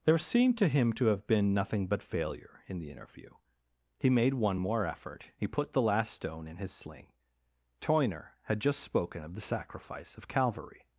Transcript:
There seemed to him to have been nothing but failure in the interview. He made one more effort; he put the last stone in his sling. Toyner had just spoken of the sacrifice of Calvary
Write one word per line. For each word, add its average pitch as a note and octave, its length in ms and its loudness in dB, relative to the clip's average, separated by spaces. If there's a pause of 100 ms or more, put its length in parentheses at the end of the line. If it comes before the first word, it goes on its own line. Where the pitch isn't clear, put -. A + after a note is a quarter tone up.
There E3 140 6
seemed A#3+ 400 2
to G3 100 4
him A#2+ 260 4
to A#2+ 140 0
have G2+ 200 0
been G2+ 260 4
nothing G2+ 320 0
but G2+ 160 -2
failure - 640 -6
in F#2 140 -6
the D#2 100 -8
interview. - 460 -16 (640)
He C3 100 2
made B2+ 240 4
one G#2+ 240 0
more F#2+ 300 0
effort; D2+ 400 -8 (120)
he - 80 -2
put - 280 -4
the C3+ 80 2
last A2 320 2
stone D#2+ 340 -8
in D#2+ 80 -12
his F#2+ 160 -6
sling. - 400 -14 (720)
Toyner C3 540 0 (100)
had G#2+ 160 -2
just C#3+ 180 0
spoken E2+ 460 -2
of E2+ 80 -10
the G#2 80 -8
sacrifice - 760 -8
of - 140 -16
Calvary A#2+ 560 -2 (120)